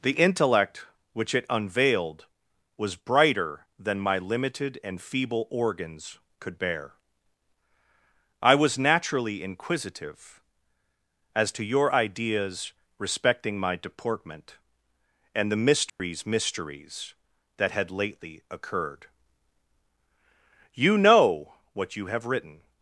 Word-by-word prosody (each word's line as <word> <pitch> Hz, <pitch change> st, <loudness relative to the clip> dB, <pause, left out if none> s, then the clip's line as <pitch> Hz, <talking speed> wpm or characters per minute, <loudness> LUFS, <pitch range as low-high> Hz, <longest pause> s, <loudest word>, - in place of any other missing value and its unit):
The 135 Hz, +1 st, +2 dB
intellect 155 Hz, -, +3 dB, 0.3 s
which 110 Hz, +3 st, -3 dB
it 125 Hz, -1 st, +1 dB
unveiled, 105 Hz, -, +1 dB, 0.5 s
was 105 Hz, -4 st, -4 dB
brighter 130 Hz, -, +2 dB
than 100 Hz, -1 st, -3 dB
my 100 Hz, -1 st, +1 dB
limited 130 Hz, +8 st, -4 dB
and 95 Hz, -3 st, -10 dB
feeble 120 Hz, -2 st, -3 dB
organs 95 Hz, -10 st, -5 dB, 0.2 s
could -, -, -11 dB
bear. -, -, -4 dB, 1.5 s
I -, -, +9 dB
was 145 Hz, -3 st, +3 dB
naturally 135 Hz, -8 st, +2 dB
inquisitive 95 Hz, -1 st, -8 dB, 0.9 s
as 110 Hz, -1 st, +2 dB
to 110 Hz, -, -7 dB
your 140 Hz, +6 st, +2 dB
ideas 105 Hz, -3 st, -1 dB, 0.2 s
respecting 120 Hz, -4 st, 0 dB
my 90 Hz, -1 st, -2 dB
deportment, -, -, -9 dB, 0.8 s
and 105 Hz, 0 st, 0 dB
the 105 Hz, +2 st, 0 dB
mysteries 95 Hz, -, +1 dB
mysteries 85 Hz, -9 st, -4 dB, 0.4 s
that -, -, 0 dB
had 100 Hz, -4 st, -2 dB
lately 95 Hz, -5 st, -7 dB
occurred. -, -, -7 dB, 1.7 s
"You 190 Hz, -, +4 dB
know 200 Hz, -, +7 dB, 0.2 s
what -, -, -6 dB
you 100 Hz, -3 st, -8 dB
have 115 Hz, +3 st, -4 dB
written. 80 Hz, -, -5 dB
110 Hz, 105 wpm, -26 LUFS, 95-130 Hz, 1.7 s, I